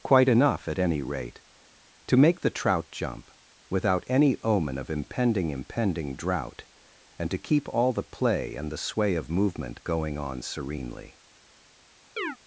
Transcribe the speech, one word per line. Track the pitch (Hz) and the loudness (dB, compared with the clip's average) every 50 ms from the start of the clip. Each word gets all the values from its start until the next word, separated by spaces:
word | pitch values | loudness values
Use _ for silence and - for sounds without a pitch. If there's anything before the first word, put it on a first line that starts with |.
| _ | _
Quite | - 135 131 131 131 | 4 6 6 6 6
enough, | 117 117 139 143 92 - - | 6 6 4 4 2 0 -4
at | 82 78 - | -4 -2 0
any | 92 87 80 71 | 2 2 2 0
rate, | 67 64 71 67 62 60 - - - _ - - _ - _ _ _ _ _ _ _ | -2 -4 -4 -6 -6 -8 -10 -16 -20 _ -20 -20 _ -20 _ _ _ _ _ _ _
to | - 131 | 2 6
make | 123 143 165 175 - | 6 6 6 4 2
the | - 123 | -2 -2
trout | - - - 117 95 85 80 _ | -2 0 0 0 0 0 -2 _
jump, | - - 82 69 58 57 - - - _ _ _ _ _ _ _ | -8 -6 -6 -6 -6 -10 -16 -20 -20 _ _ _ _ _ _ _
without | 95 95 87 101 92 90 - | -2 0 2 2 2 0 0
any | - 127 135 151 143 120 - - | 2 2 4 4 4 2 0 0
omen | 113 107 98 80 71 65 | 2 2 2 2 0 -2
of | 67 65 69 | -4 -4 -4
impending | 78 76 71 - - - 123 120 107 104 87 80 | -4 -4 -4 -4 -4 0 0 0 2 0 0 -2
impending | 71 67 65 - - 117 113 101 82 82 76 71 65 | -4 -6 -8 -6 -4 -2 0 0 0 -2 -4 -6 -8
drought, | - 80 90 90 82 64 57 - - - _ _ _ _ - _ _ _ _ _ - | -4 -2 -2 -2 -2 -4 -6 -12 -16 -20 _ _ _ _ -20 _ _ _ _ _ -6
and | 85 82 | -4 -4
to | 95 | -4
keep | 87 - - 151 147 143 - | -4 0 2 0 0 2 0
all | - 117 120 131 117 | -2 0 0 2 0
the | 104 - | -2 -6
play | _ - - 127 120 101 76 64 58 57 | _ -6 -2 0 0 2 0 -2 -4 -6
and | 64 78 76 | -6 -6 -6
the | 76 | -6
sway | 76 - - - 110 107 104 90 | -6 -8 -4 -2 0 0 2 0
of | 82 65 67 | 0 -2 -2
movement | 82 92 104 101 - - 67 60 58 - _ | 0 2 2 0 0 -4 -8 -8 -10 -8 _
going | - 82 82 78 78 73 | -4 -2 -2 -2 -2 -4
on | 73 71 69 65 64 | -4 -6 -6 -6 -8
serenely. | - - - 76 69 67 76 73 65 60 55 52 52 52 - _ - _ _ - _ _ _ _ _ _ _ _ _ _ _ _ _ _ _ 427 370 311 254 _ _ | -8 -8 -8 -8 -6 -6 -6 -6 -6 -8 -10 -12 -14 -16 -20 _ -20 _ _ -20 _ _ _ _ _ _ _ _ _ _ _ _ _ _ _ -8 -8 -8 -8 _ _